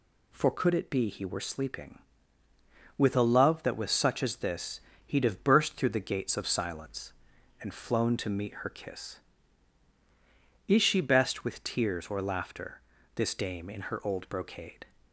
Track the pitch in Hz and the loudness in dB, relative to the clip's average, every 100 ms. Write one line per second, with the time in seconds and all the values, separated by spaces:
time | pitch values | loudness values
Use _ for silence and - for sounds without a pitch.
0 | _ _ _ - 135 - 180 170 - 135 | _ _ _ 0 0 4 2 0 0 0
1 | 110 - 95 98 - - 135 - 71 - | 0 -4 -8 -6 -6 -4 -6 -6 -14 -18
2 | _ _ _ _ _ _ _ - - - | _ _ _ _ _ _ _ -20 -20 2
3 | 139 131 117 123 143 160 127 113 104 - | 4 6 6 8 6 4 -2 -2 -2 0
4 | 135 - 127 - 98 85 - - - - | 0 0 -4 -2 -4 -4 -8 -14 -18 -20
5 | _ 143 120 92 135 143 147 - 127 104 | _ 0 0 0 6 6 6 -2 -2 -2
6 | - 98 - - - - 87 80 78 - | -4 -4 -2 -4 -2 -4 -4 -8 -12 -16
7 | - - - - _ _ 104 - - 113 | -16 -20 -20 -20 _ _ -10 -10 -2 2
8 | 117 120 107 101 104 - - - - - | 2 0 -2 -4 -4 -8 -10 -10 -14 -14
9 | - - _ _ _ _ _ _ _ _ | -16 -18 _ _ _ _ _ _ _ _
10 | _ _ _ _ _ _ - 214 - 190 | _ _ _ _ _ _ 4 4 6 2
11 | 135 131 131 - 120 - - - 107 90 | 4 4 4 -2 -6 -8 -6 0 0 0
12 | - 101 98 92 - - - - _ _ | -4 -4 -2 -4 -6 -10 -12 -14 _ _
13 | _ - 110 - 95 87 87 104 - 110 | _ -2 -2 -2 -6 -6 -8 -10 -6 -4
14 | 104 95 - 95 - - 82 - - _ | -2 -4 -4 -8 -8 -12 -14 -16 -20 _
15 | _ | _